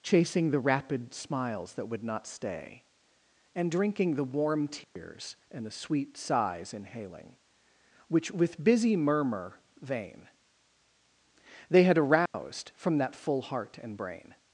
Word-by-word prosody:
Chasing 170 -3 +4
the 145 0 +2
rapid 135 -2 0
smiles 125 -6 -5
that - - -7
would 115 -1 -7
not 110 -1 -5
stay. - - -9 0.7
And 175 0 -1
drinking 195 -1 +1
the 145 - 0
warm 150 +2 0
tears, 145 0 -12 0.2
and 110 - -9
the 110 - -11
sweet 140 +3 -4
sighs 90 +4 -1
Inhaling, 100 -2 -13 0.7
which, 165 +5 +1
with 170 -4 0
busy 230 +1 +6
murmur 140 - 0 0.2
vain. - - -8 1.4
They 180 +2 +10
had 180 -2 +6
aroused 155 +3 +2
from 175 -6 +1
that 130 -2 -1
full 140 -4 -2
heart 125 -7 -7
and 110 -4 -11
brain. - - -10
145 Hz, 130 wpm, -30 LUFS, 120-170 Hz, 1.4 s, They